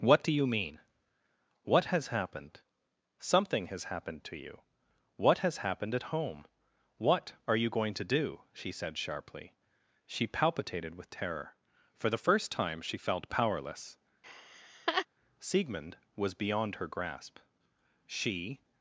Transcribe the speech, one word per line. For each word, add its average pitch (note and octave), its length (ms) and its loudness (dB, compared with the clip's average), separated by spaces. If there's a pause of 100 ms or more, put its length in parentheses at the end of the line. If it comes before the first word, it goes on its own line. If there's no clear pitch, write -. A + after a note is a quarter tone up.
"What C3 220 8
do - 80 2
you C#3+ 160 4
mean? G2 320 -2 (800)
What C3+ 240 6
has E3 220 0
happened? F2+ 540 -4 (580)
Something D3+ 480 2
has F#2 160 -6
happened E2 400 -6
to - 120 -10
you. C#2 260 -12 (540)
What B2+ 240 6
has F3+ 180 0
happened G#2 360 -2
at - 180 -4
home? A2+ 360 -4 (500)
What D3 360 2 (140)
are A2+ 80 4
you A2+ 140 2
going A2 240 0
to F#2 180 -4
do?" A#2+ 300 0 (100)
she - 200 -8
said D#2+ 260 -6
sharply. D2+ 560 -8 (540)
She - 180 0
palpitated F2 680 -2
with - 160 -14
terror. E2 440 -6 (380)
For - 160 -2
the A2+ 160 0
first G3+ 260 4
time E2 320 -2
she - 160 -6
felt F#2 320 -2
powerless. D#2+ 680 -2 (1400)
Siegmund G#2 580 -2 (180)
was G2+ 180 0
beyond G#2 440 0
her F2 100 -6
grasp. D#2+ 540 -6 (680)
She G2 520 -4 (220)